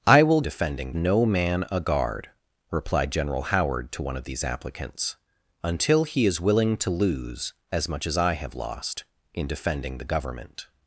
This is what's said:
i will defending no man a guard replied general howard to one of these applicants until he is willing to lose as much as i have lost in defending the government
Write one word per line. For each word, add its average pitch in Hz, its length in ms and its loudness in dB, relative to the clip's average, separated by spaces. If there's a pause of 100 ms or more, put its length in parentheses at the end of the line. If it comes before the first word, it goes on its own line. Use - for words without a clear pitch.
i 143 160 10
will 156 180 4
defending 69 540 -4
no 92 300 4
man 90 440 2
a 92 120 -2
guard 65 480 -2 (420)
replied 71 400 0
general 73 300 -2
howard 67 500 -2
to - 120 -6
one 67 120 -4
of 65 80 -8
these 65 220 -8
applicants - 720 -8 (480)
until 156 400 2
he 131 200 0
is 90 140 2
willing 107 380 4
to - 140 -2
lose 71 640 -2 (200)
as 82 160 -2
much 76 180 -4
as 76 100 -2
i 87 180 2
have 69 200 -10
lost - 480 -8 (300)
in 76 140 -4
defending 71 500 -4
the 69 100 -10
government 67 600 -6 (200)